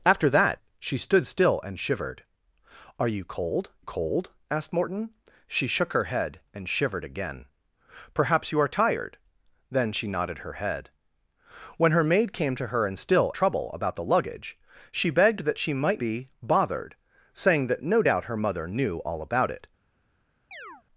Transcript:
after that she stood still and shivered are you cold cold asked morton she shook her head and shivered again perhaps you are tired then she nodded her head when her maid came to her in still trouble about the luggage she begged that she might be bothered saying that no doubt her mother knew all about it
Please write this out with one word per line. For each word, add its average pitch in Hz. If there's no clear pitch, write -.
after 170
that 143
she -
stood 175
still 139
and 95
shivered -
are 120
you 104
cold 95
cold 90
asked 151
morton 185
she -
shook -
her 117
head 92
and 98
shivered 101
again 69
perhaps 151
you 151
are 143
tired 127
then 120
she -
nodded 87
her 78
head 85
when 160
her 165
maid 190
came 135
to 127
her 113
in 95
still 123
trouble 104
about 92
the 85
luggage 135
she -
begged 180
that -
she 151
might 143
be 117
bothered 117
saying 151
that 117
no 202
doubt 113
her 117
mother 90
knew 98
all 82
about 104
it -